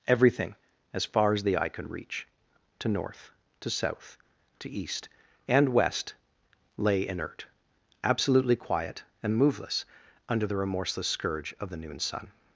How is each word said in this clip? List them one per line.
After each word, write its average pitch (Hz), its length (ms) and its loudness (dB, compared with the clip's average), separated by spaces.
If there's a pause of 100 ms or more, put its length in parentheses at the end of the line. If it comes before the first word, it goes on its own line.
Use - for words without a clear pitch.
Everything 117 480 4 (380)
as - 120 -4
far 107 280 2
as 104 100 0
the 98 140 2
eye 82 120 0
could 82 200 -10
reach, - 380 -10 (520)
to - 80 -4
north, - 420 -4 (300)
to - 100 -8
south, - 480 -4 (420)
to - 100 -12
east, - 400 -8 (380)
and 135 220 6
west, 117 460 2 (600)
lay 101 300 2
inert, 90 380 -8 (580)
absolutely 127 520 4
quiet 85 480 -6 (200)
and 110 120 0
moveless 131 500 0 (420)
under 110 200 0
the 101 80 -2
remorseless 95 520 -2
scourge 78 520 -4
of 98 100 -6
the 87 80 -8
noon 78 220 -10
sun. - 280 -8 (280)